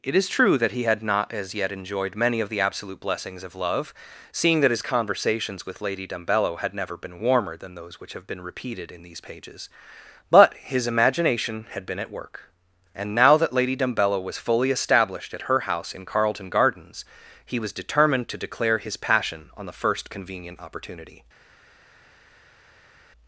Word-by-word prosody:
It 135 - -3
is 190 0 +4
true - - +4
that 115 -3 +1
he 125 -1 -4
had 110 -2 +1
not 105 -1 0
as 95 -2 -6
yet 100 -2 -2
enjoyed 95 +1 -5
many 120 +1 +1
of 110 -2 -2
the 105 - -3
absolute 95 -1 -2
blessings 95 0 -6
of 95 - -12
love, 90 -2 -3 0.4
seeing 165 -2 +3
that 140 -3 +5
his 115 -1 -1
conversations 110 -5 -2
with 95 - -11
Lady 95 -2 -5
Dumbello 90 0 -1
had - - -4
never - - -6
been 90 +1 -14
warmer 120 -8 +1
than 90 +1 -15
those 85 0 -14
which - - -13
have - - -12
been 90 - -9
repeated 90 +2 -9
in 85 -1 -17
these 85 -1 -14
pages; - - -14 0.6
but - - +10
his 125 -2 -3
imagination 115 -2 +1
had 95 - -8
been - - -6
at - - -6
work; - - -13 0.4
and 100 +1 -6
now 130 +6 +8
that 165 -4 0
Lady 130 0 +1
Dumbello 105 -7 +1
was 95 - -7
fully 120 +3 +1
established 130 - +2
at - - -6
her 130 - +1
house 85 0 -3
in 95 -1 -14
Carlton 105 -3 -1
Gardens, - - 0 0.4
he 125 - -4
was 105 -3 -5
determined 145 -5 +2
to - - -8
declare 115 -1 0
his - - -7
passion 80 -1 0
on - - -12
the - - -13
first - - -1
convenient 90 -2 -11
opportunity. 80 -2 -14
105 Hz, 180 wpm, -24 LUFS, 95-120 Hz, 0.6 s, but